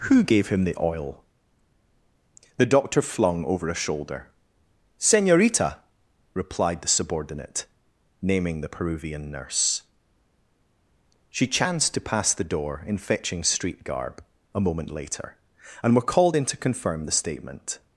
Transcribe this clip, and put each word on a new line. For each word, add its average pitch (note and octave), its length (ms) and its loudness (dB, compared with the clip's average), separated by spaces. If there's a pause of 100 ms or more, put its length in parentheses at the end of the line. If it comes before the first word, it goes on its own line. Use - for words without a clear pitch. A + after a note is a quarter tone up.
Who B3+ 180 8
gave G#2+ 240 4
him F#2+ 160 2
the E2+ 160 0
oil?" E2 480 -4 (1300)
the B2+ 80 6
doctor C3+ 380 4
flung F2 420 0
over E2 240 -2
a E2+ 60 -4
shoulder." D2 580 -6 (640)
Senorita," G3 880 4 (500)
replied F2 480 -2
the - 60 -6
subordinate, D2+ 800 -4 (520)
naming F2+ 420 0
the D2 80 -8
Peruvian D#2 600 -6
nurse. - 540 -2 (1500)
She - 160 0
chanced F3 480 0
to - 140 -4
pass G#2+ 260 0
the - 100 -4
door D2+ 440 -4
in G#2 100 -2
fetching F2+ 460 -4
street - 400 -2
garb C2 420 -6 (300)
a G2+ 60 0
moment E2 280 -2
later, - 480 -10 (460)
and A#2+ 140 6
were - 140 2
called F3 260 4
in C#3 100 2
to - 180 -6
confirm E2 440 -2
the D#2 40 -4
statement. - 680 -6 (160)